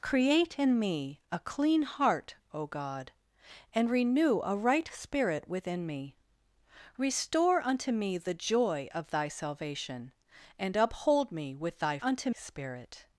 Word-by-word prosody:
"Create 295 Hz, +6 st, +4 dB
in 260 Hz, -4 st, +4 dB
me 150 Hz, -9 st, -3 dB
a 175 Hz, -, -2 dB
clean 305 Hz, -, +2 dB
heart, 285 Hz, -1 st, +1 dB, 0.2 s
O 155 Hz, 0 st, -4 dB
God, 140 Hz, -3 st, -8 dB, 0.6 s
and 225 Hz, +1 st, +3 dB
renew 250 Hz, +4 st, +4 dB
a 195 Hz, -, -1 dB
right 250 Hz, +10 st, +3 dB
spirit 245 Hz, -, -2 dB
within 180 Hz, 0 st, -4 dB
me. 140 Hz, -3 st, -8 dB, 0.8 s
Restore 325 Hz, +7 st, +3 dB
unto 260 Hz, 0 st, -1 dB
me 200 Hz, -5 st, -1 dB
the 180 Hz, +1 st, -4 dB
joy 180 Hz, -, +1 dB
of 165 Hz, -1 st, -6 dB
Thy 150 Hz, -1 st, 0 dB
salvation, 145 Hz, -4 st, -7 dB, 0.5 s
and 190 Hz, 0 st, -3 dB
uphold 240 Hz, +4 st, +3 dB
me 150 Hz, -5 st, -7 dB
with 170 Hz, +4 st, -5 dB
Thy 150 Hz, -3 st, -1 dB
unto 260 Hz, 0 st, -1 dB
Spirit. 130 Hz, -4 st, -11 dB
190 Hz, 135 wpm, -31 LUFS, -, 0.8 s, Create